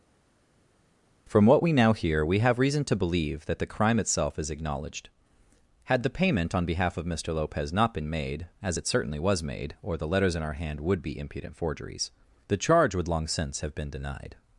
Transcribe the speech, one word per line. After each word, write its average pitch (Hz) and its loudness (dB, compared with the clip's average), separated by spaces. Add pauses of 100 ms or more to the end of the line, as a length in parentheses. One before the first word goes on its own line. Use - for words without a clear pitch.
(1300)
From 104 8
what 131 8
we 165 2
now 113 6
hear 78 2
we 92 2
have 120 4
reason 139 0
to 127 0
believe 82 -2
that 85 -2
the - -4
crime 110 2
itself 80 -2
is 76 -4
acknowledged. 73 -8 (760)
Had 127 0
the 131 -4
payment 117 2
on 87 2
behalf 85 0
of 82 -6
Mister 85 -4
Lopez 78 -4
not 113 2
been 76 -6
made, 76 -6 (160)
as 87 -2
it - -6
certainly 76 -2
was 87 0
made, 67 -8
or 85 -4
the 78 -6
letters 92 2
in 80 -4
our 76 -4
hand 76 -6
would 85 0
be - -6
impudent - -10
forgeries, - -6 (380)
the 101 0
charge 160 4
would 87 0
long 80 0
since 73 -4
have 73 -6
been 73 -6
denied. 67 -10 (220)